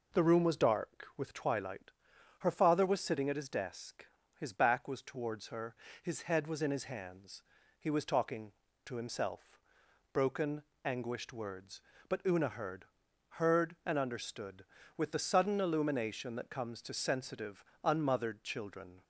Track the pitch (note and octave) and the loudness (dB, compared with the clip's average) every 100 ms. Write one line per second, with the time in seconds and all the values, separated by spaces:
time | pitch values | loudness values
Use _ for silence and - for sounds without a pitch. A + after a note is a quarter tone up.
0 | _ F#3+ E3 F3 E3+ D3+ C3 G#2 - _ | _ 4 6 8 6 6 6 6 0 _
1 | - - C3+ - D3+ A2 F#2+ G2 - _ | -16 -8 -8 -4 0 0 -2 -10 -16 _
2 | _ - - _ F3+ - F3+ F3 F#3 G3 | _ -20 -20 _ -2 6 6 6 4 2
3 | - D3+ C#3 C#3+ C3+ A2+ F#2 - - - | 0 0 0 -2 -2 -4 -4 -8 -18 -20
4 | - _ _ _ C3 G2+ B2+ B2+ - B2+ | -20 _ _ _ -10 2 4 4 -2 -10
5 | - C3 A#2+ A2 - A#2 A2+ - - - | -8 -6 -4 -6 -8 -8 -8 -12 -20 -10
6 | - D#3+ - D#3+ D3+ D3+ D3 C#3 - A#2+ | -8 -8 0 0 0 -2 0 0 -4 -8
7 | F#2 F#2 G2 - _ _ _ _ D#3+ D3 | -10 -14 -18 -20 _ _ _ _ -2 -2
8 | - C3+ A2 A2+ G#2+ _ _ _ - B2 | 2 0 0 -8 -10 _ _ _ -10 -8
9 | A#2+ - G#2 G2 _ _ _ _ _ _ | -6 -2 -2 -4 _ _ _ _ _ _
10 | _ - C3+ C3 D3+ D3 - _ C#3 B2+ | _ 0 0 0 -4 -4 -12 _ -6 -4
11 | A#2 A#2+ - A#2+ G#2 F#2+ G2 - _ - | -4 -6 -8 -8 -8 -10 -14 -20 _ -20
12 | _ F#3+ G3 F3 C#3 A#2+ G2+ F#2 - _ | _ -4 0 0 0 -2 -8 -8 -16 _
13 | _ _ _ - E3 E3 E3 E3+ - D3 | _ _ _ 0 4 4 2 -4 -2 0
14 | C3 A#2+ - - G2 F#2+ - - - - | 0 -4 -8 -8 -10 -10 -20 -20 -18 -4
15 | D3+ D3+ - F#3+ F#3 G3+ F#3 D#3+ D3+ C3+ | -2 -2 2 4 4 0 0 2 2 0
16 | A2 - B2+ A#2 - C3+ A#2 A2+ - - | -2 -6 -8 -8 -8 -6 -6 -8 -8 -6
17 | - C3 - B2 G#2+ F#2+ - _ D#3+ D#3 | -2 -2 -4 -8 -10 -10 -20 _ 0 2
18 | D3 B2 A2+ G#2+ - - G2+ F#2 F#2 F#2 | 2 2 0 -4 -8 -8 -8 -10 -14 -16